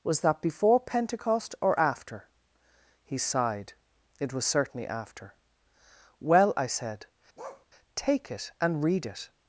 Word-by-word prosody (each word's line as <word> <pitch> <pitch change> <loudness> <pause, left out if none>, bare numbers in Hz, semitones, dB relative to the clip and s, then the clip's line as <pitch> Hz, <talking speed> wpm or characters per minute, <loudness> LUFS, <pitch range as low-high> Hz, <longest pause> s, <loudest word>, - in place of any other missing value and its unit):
was 160 -3 0
that 155 -1 +2
before 210 - +4
Pentecost 235 - -2
or - - +3
after?" - - -1 0.8
He 135 - -7
sighed, 115 -6 -1 0.5
"It 140 -2 -4
was 130 -2 -2
certainly 135 -5 0
after." 115 -1 -10 0.8
"Well," 175 +7 +6
I 135 - -1
said, 110 -3 -5 0.9
"take 280 0 0
it - - -8
and 170 -3 +1
read 180 +2 +1
it." - - -10
155 Hz, 125 wpm, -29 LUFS, 125-210 Hz, 0.9 s, Well